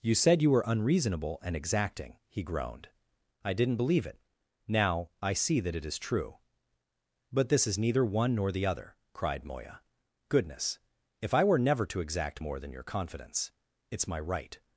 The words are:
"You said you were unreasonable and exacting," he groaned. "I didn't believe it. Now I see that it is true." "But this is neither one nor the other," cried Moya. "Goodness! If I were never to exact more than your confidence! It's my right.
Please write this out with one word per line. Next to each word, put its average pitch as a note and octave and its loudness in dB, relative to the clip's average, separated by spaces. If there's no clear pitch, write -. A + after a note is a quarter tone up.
"You A2+ 2
said E3 6
you D3+ 6
were B2+ 6
unreasonable A2 0
and E2+ -2
exacting," D#2+ -4
he - -6
groaned. C2+ -6
"I G2+ -2
didn't A#2+ 2
believe B2+ 2
it. - -12
Now F#2+ 2
I G2 -2
see - 0
that F2 -2
it D#2 -4
is D2+ -8
true." D2+ -4
"But C3 0
this C#3+ 4
is G2 -2
neither A#2 2
one A2+ 2
nor G2 2
the F#2 0
other," - -2
cried C#2+ -4
Moya. C2 -12
"Goodness! E2 0
If A2 -2
I D3+ 4
were G3 6
never B2+ 2
to F#2 -4
exact D#2 -4
more C#2+ -6
than C#2+ -10
your C2 -12
confidence! - -6
It's - -6
my E2 -4
right. D#2 -6